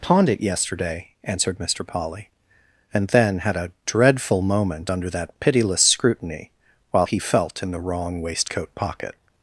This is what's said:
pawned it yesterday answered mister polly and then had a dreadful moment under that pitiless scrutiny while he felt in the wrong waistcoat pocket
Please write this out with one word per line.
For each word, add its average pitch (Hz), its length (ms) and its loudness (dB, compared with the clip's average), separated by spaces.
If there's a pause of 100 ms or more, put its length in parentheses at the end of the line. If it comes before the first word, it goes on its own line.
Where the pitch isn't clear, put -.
pawned 175 280 4
it 104 120 0
yesterday 87 680 -4 (140)
answered 95 360 -4
mister - 240 -6
polly 85 480 -8 (600)
and 101 160 0
then 107 300 4
had 95 180 -2
a 87 140 -6 (140)
dreadful 123 560 4
moment 98 500 0
under 90 200 -2
that 85 300 -6
pitiless 113 420 2
scrutiny - 720 0 (380)
while 90 160 4
he 95 160 0
felt - 420 0
in 92 80 -6
the 87 100 -6
wrong 87 400 -4
waistcoat 82 540 -6
pocket - 400 -6 (300)